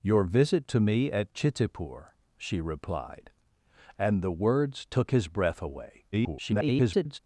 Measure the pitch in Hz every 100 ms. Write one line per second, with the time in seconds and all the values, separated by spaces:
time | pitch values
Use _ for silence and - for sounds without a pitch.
0 | 98 107 92 110 147 180 - 120 107 113
1 | 139 101 104 - 151 - 113 - 78 62
2 | - _ _ _ - 92 80 76 - 82
3 | 64 - - _ _ _ _ _ - -
4 | 101 101 92 82 107 135 143 135 - 131
5 | 117 131 85 87 87 - 82 69 - -
6 | _ 104 117 69 - 104 147 131 120 196
7 | 151 -